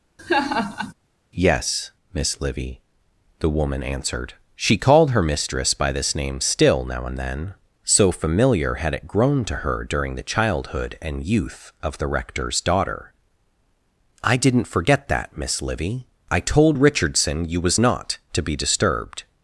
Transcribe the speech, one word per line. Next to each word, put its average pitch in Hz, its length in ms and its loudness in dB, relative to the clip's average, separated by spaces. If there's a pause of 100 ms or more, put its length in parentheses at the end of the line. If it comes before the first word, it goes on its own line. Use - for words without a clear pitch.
(1300)
"Yes, - 560 0 (240)
Miss - 260 -4
Livy," 64 440 -6 (560)
the 82 100 0
woman 71 320 0
answered; 65 520 -6 (200)
she - 240 2
called 147 320 6
her 120 120 2
mistress 71 520 -2
by 69 160 0
this 67 240 -4
name 67 260 -4
still, 87 440 2
now 64 240 -6
and 64 100 -6
then, 67 380 -6 (280)
so 98 280 4
familiar 82 640 2
had 76 180 -4
it - 140 -10
grown 127 380 2
to 69 100 -4
her 60 280 -4
during 67 300 -2
the 62 80 -8
childhood 71 800 -2
and 71 240 -6
youth - 460 -2 (100)
of 76 160 -6
the 78 80 -2
Rector's 64 560 -4
daughter; 87 540 -2 (1040)
"I 113 140 2
didn't 123 320 2
forget 117 400 0
that, 58 280 -4
Miss 69 240 -6
Livy: 82 460 -4 (240)
I 87 100 2
told 151 380 4
Richardson 82 720 2
you 85 140 0
was 87 180 2
not 113 400 0 (140)
to - 100 0
be 73 140 -2
disturbed. 69 680 -2 (220)